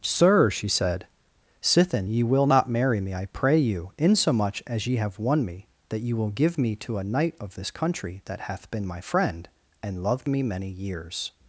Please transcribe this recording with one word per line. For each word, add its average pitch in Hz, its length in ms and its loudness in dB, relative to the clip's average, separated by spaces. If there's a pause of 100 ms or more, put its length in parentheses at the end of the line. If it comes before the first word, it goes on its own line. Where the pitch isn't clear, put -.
Sir, 175 480 6
she - 180 -4
said, 95 380 -2 (560)
sithen 147 480 2
ye 113 160 0
will 135 240 4
not 135 240 4
marry 117 300 2
me, 95 140 -6
I 95 120 -4
pray 143 320 2
you 95 400 0
insomuch 139 680 2
as 113 220 -4
ye 123 100 0
have 104 220 -2
won 131 260 2
me, 92 220 -8 (220)
that 110 140 -4
ye 120 100 -2
will 110 180 0
give 147 260 0
me 113 200 0
to 110 220 -6
a 95 60 -4
knight 139 360 -2
of 92 160 -10
this 95 160 -10
country 98 540 -6
that 101 160 -10
hath - 280 -10
been 104 160 -6
my 87 160 -8
friend, 101 480 -2 (340)
and 92 200 -6
loved 120 260 0
me 139 160 0
many 95 260 -4
years. 92 640 -8 (180)